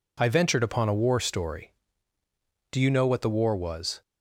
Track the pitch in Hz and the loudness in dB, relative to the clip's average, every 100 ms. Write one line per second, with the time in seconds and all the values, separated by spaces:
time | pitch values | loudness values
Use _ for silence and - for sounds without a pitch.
0 | _ - 120 156 175 - 113 - 110 104 | _ -2 2 4 2 2 0 0 0 0
1 | 123 123 - 98 82 78 - _ _ _ | 2 0 -2 -4 -6 -8 -14 _ _ _
2 | _ _ _ _ _ _ _ 131 131 131 | _ _ _ _ _ _ _ 0 2 2
3 | 131 123 113 110 113 101 87 82 85 - | 2 0 0 0 0 0 -4 -6 -8 -10
4 | _ _ | _ _